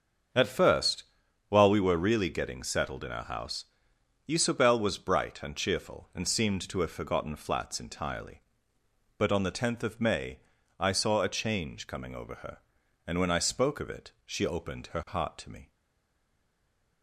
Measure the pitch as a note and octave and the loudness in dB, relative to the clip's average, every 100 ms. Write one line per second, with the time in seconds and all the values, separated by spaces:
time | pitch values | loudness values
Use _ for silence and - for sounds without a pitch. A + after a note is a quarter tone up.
0 | _ _ _ A#2+ B2+ - F3 C#2+ - - | _ _ _ 0 2 4 6 6 2 -2
1 | - _ _ _ _ G#2 G2+ G#2 F#2 E2+ | -12 _ _ _ _ 8 8 8 4 4
2 | F#2+ A2+ F2 D2 C2+ B1+ - E2+ C#2 C2 | 4 2 2 -2 -4 -6 -4 -2 -2 -4
3 | B1+ A#1 A#1+ A#1+ B1 - - _ _ _ | -8 -8 -6 -8 -8 -10 -12 _ _ _
4 | _ _ - E3 - D3 B2 A#2+ G#2 - | _ _ -4 0 0 4 4 6 2 -2
5 | - E2+ A#1+ - D2 D2 - D#2+ - - | 0 0 0 -8 -10 -4 -2 -2 -4 -16
6 | - - F2+ - G#2+ F#2+ - G2 D#2+ - | -14 -6 -4 0 0 -2 -4 -2 -2 -4
7 | D#2+ E2 D2+ D2 - C2 G#1+ - A#1 - | -2 -2 -2 -8 -4 -4 -4 -10 -12 -8
8 | D2 A#1+ G#1+ - _ _ _ _ _ _ | -8 -6 -10 -18 _ _ _ _ _ _
9 | _ _ G#2 G2+ F#2+ - A#2+ A#2 A2+ - | _ _ 2 2 0 -2 -4 -2 -6 0
10 | A2+ E2+ B1+ C2 _ _ _ _ F#2+ F#2+ | 0 0 -2 -12 _ _ _ _ 0 2
11 | A2+ G#2+ F#2+ - - G#2+ D2 A1 - C2+ | 2 2 2 -2 -2 -2 -4 -10 -10 -10
12 | B1+ B1 A#1 A#1+ - - _ _ _ _ | -8 -10 -12 -12 -12 -14 _ _ _ _
13 | - F2 F2+ E2+ - - C3+ D3 - - | -4 0 2 2 0 0 0 0 -8 -10
14 | - _ - - F#2 E2 - B1+ - E2+ | -14 _ -12 -2 -2 -2 -6 -12 -8 -8
15 | - F2+ D#2 - - G#1 - _ _ _ | -4 -4 -4 -6 -16 -18 -20 _ _ _
16 | _ _ _ _ _ _ _ _ _ _ | _ _ _ _ _ _ _ _ _ _